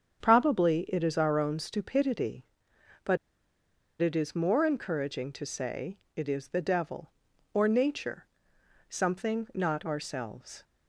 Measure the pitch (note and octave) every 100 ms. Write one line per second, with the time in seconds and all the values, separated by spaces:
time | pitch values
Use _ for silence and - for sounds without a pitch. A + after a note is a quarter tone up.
0 | _ _ - A#3 D4 G#3 E3+ D#3+ - F3+
1 | E3 D#3 D#3 D3+ D3 D#3 - G#3+ G3 C4+
2 | C#4 A#3+ A#2 B2+ - _ _ _ _ -
3 | - F3+ _ _ _ _ _ _ _ -
4 | E3+ D#3+ D3+ E3+ E3 B3 D#4+ D4 - D#3
5 | C#3 C#3 C3 - C#3+ - B2+ - C#3 G3
6 | _ - C#3+ C#3 - F3 E3 F3+ D#3+ -
7 | - _ _ _ _ G#3 G#3+ A3+ C#4 C#4+
8 | - - _ _ _ _ _ _ _ -
9 | F3+ F3+ A3+ A3 A3+ F#3+ F3 D3+ D#3+ D3
10 | - C3+ A2+ B2 - - _ _